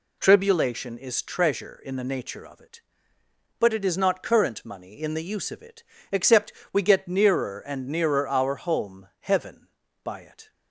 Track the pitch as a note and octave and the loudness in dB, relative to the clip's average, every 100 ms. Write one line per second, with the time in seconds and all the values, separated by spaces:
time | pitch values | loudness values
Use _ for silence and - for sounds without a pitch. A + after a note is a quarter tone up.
0 | _ _ - G3 G3 F3+ C3 A#2+ B2+ A#2 | _ _ 6 6 6 2 0 -2 -10 -10
1 | C3 - - - E3+ B2 F2+ - C3+ C3 | -8 -8 -8 0 0 0 -10 -14 -8 -6
2 | B2+ C3+ - G#2 D2+ - - - _ _ | -4 -6 -8 -12 -14 -20 -20 -20 _ _
3 | _ _ _ _ _ _ A#3 G#3+ F#3+ E3+ | _ _ _ _ _ _ 0 2 -2 2
4 | F#3+ F3+ - A3+ D3+ G#2+ A2+ F#2+ F#2 G#2+ | 0 0 2 2 2 -2 -12 -14 -14 -8
5 | D3+ D#3 E3+ G#3 - - D#2 - _ - | -6 -4 -4 -6 -6 -10 -14 -20 _ -20
6 | - G3 - A3 - - - G3+ F#3 F#3+ | -6 -2 4 4 4 -20 -4 0 4 2
7 | F3 F#3 G#3 E3 A2 G2+ C#3+ C3+ B2+ E3 | 2 2 4 4 0 -6 -6 -6 -4 -2
8 | D#3+ C#3+ C3 C3+ C3 C#3 E3+ D3+ G2+ F#2+ | 0 0 0 0 0 -2 -2 -2 -2 -12
9 | G2 _ - F#3+ F#2+ D2 _ _ _ _ | -20 _ -2 -2 -2 -16 _ _ _ _
10 | A#2+ G2+ E2+ - - _ _ | -10 -10 -14 -20 -20 _ _